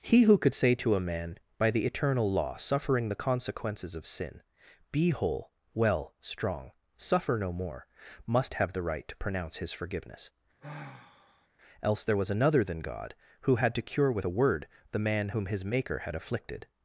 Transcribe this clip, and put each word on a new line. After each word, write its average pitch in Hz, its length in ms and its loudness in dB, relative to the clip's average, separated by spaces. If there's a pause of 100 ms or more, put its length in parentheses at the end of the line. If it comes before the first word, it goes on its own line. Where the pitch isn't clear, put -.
He 240 200 8
who 208 160 10
could - 160 4
say 123 220 4
to 110 200 2
a 95 40 2
man, 85 380 -4 (200)
by 113 140 4
the 117 140 0
eternal 120 460 2
law 73 240 0
suffering 127 540 0
the 101 120 -4
consequences 107 720 -4
of 78 100 -8
sin: - 360 -8 (500)
"Be 165 180 4
whole, 85 420 -2 (220)
well, 101 480 0
strong; 78 500 -6 (240)
suffer 151 420 0
no 95 140 -2
more," 87 340 -6 (400)
must 123 280 0
have 90 180 0
the 92 100 -4
right 80 280 -4
to - 80 -12
pronounce 92 400 -4
his 85 160 -6
forgiveness; - 580 -10 (1500)
else - 240 0
there 107 120 2
was 98 160 0
another 127 320 4
than 85 160 -4
God 57 340 -8 (280)
who 131 120 4
had 117 220 2
to 117 80 -2
cure 139 280 0
with 98 140 -2
a 92 60 0
word 92 400 0 (240)
the 110 60 0
man 107 320 0
whom 101 180 -2
his 95 180 -4
Maker 110 360 -2
had - 140 -8
afflicted. - 520 -6 (180)